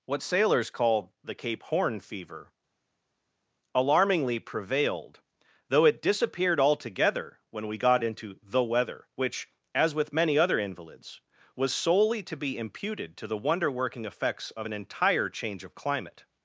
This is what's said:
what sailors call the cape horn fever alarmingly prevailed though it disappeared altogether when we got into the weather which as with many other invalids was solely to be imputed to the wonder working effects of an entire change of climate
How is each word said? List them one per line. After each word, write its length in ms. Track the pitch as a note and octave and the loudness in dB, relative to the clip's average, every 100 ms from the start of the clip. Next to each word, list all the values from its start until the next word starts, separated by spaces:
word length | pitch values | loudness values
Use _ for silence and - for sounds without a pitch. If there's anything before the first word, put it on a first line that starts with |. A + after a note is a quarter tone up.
what 180 | - F3+ | -2 -4
sailors 480 | - F3+ G#3 C#3 A2+ | 0 2 4 4 2
call 420 | - A#2+ A2 F#2 _ | 2 4 4 0 _
the 120 | - | -12
cape 260 | G#2+ - A2+ | -8 -6 -6
horn 380 | - E3 E3 G#2+ | -2 0 0 -2
fever 520 | - G2+ E2 E2 D2+ _ _ _ _ _ _ _ _ _ _ _ _ | -8 -12 -10 -14 -16 _ _ _ _ _ _ _ _ _ _ _ _
alarmingly 640 | C3 C3 D#3 G3 F3+ B2+ A#2+ | -2 2 4 4 2 0 -4
prevailed 840 | - A2+ F#2+ C3+ C3+ F2 A1+ - _ _ _ _ _ | -6 -8 -2 0 0 -2 -8 -20 _ _ _ _ _
though 200 | C#3 D#3+ | 6 6
it 160 | D3+ | 4
disappeared 560 | E3 G#3 A#3+ - F#3 D#3+ | -2 0 -2 0 0 4
altogether 800 | C#3 D3+ A#2 G2 F3 E3+ D#2+ _ _ | 4 2 -2 0 0 0 -8 _ _
when 180 | A2 G#2+ | -6 -4
we 120 | G#2+ | 0
got 240 | B2+ B2+ | 4 4
into 360 | A#2 G#2+ G#2+ F#2+ | 2 -4 -12 -14
the 200 | G2+ B2+ | -2 0
weather 440 | A#2+ A#2 B2 D2 _ | 2 0 0 -6 _
which 340 | - B2+ - - _ _ | -4 -2 -2 -12 _ _
as 220 | C3 D3+ | 0 0
with 180 | D3 D3 | 0 -2
many 240 | D3+ E3 D3 | 0 2 2
other 220 | F3+ C#3 | 2 2
invalids 640 | G2+ F2 E2 C2+ - - _ _ _ | -2 -6 -14 -16 -18 -20 _ _ _
was 180 | - C3 | -2 -2
solely 480 | - E3 F#3 G#3+ A3+ | 0 2 4 4 0
to 160 | F3+ C#3+ | -6 -6
be 220 | C#3+ C3 | -6 -4
imputed 580 | A2+ - G3+ G#3+ E2+ - | -6 -6 -6 -6 -8 -10
to 100 | G#2 | -6
the 120 | G#2+ | -2
wonder 320 | B2 F3 E3 | 0 0 0
working 340 | B2+ B2 B2+ | -2 -4 -4
effects 460 | A2 - B2+ - - | -10 -4 -4 -4 -12
of 160 | - | -8
an 80 | A2 | -6
entire 560 | G#2 G2 - F#3 E3 G2 | -6 -8 0 2 2 -2
change 340 | - A2+ F#2+ | -4 -8 -8
of 140 | F#2 - | -12 -8
climate 480 | C#3+ C#3 E2+ - _ _ | -4 -4 -6 -16 _ _